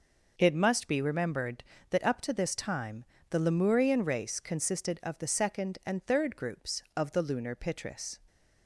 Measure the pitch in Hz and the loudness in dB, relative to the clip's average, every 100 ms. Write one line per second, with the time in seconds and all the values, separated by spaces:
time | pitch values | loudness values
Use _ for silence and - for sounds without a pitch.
0 | _ _ _ - 180 156 208 240 - 143 | _ _ _ 4 4 6 2 2 0 0
1 | 143 151 170 135 123 123 - - _ 180 | 0 0 -2 -2 -4 -8 -16 -20 _ 0
2 | - - - 220 180 - - 160 113 107 | 2 0 -2 -2 -2 -2 -4 -4 -4 -10
3 | - _ _ 170 165 170 196 226 269 262 | -14 _ _ 2 4 4 4 4 4 4
4 | 170 123 101 - - 160 - 185 - 170 | 2 0 -2 -8 -4 -2 -2 -2 -2 -4
5 | 165 160 160 - 208 - 190 185 - 190 | -6 -6 -4 0 0 -2 -6 -6 -6 -6
6 | - 262 302 - 123 - - - _ - | 0 0 0 -4 -8 -6 -8 -8 _ -4
7 | 147 180 156 131 120 120 175 160 - - | 0 0 0 -2 -2 -4 -6 -6 -8 -10
8 | - - - _ _ _ | -12 -12 -20 _ _ _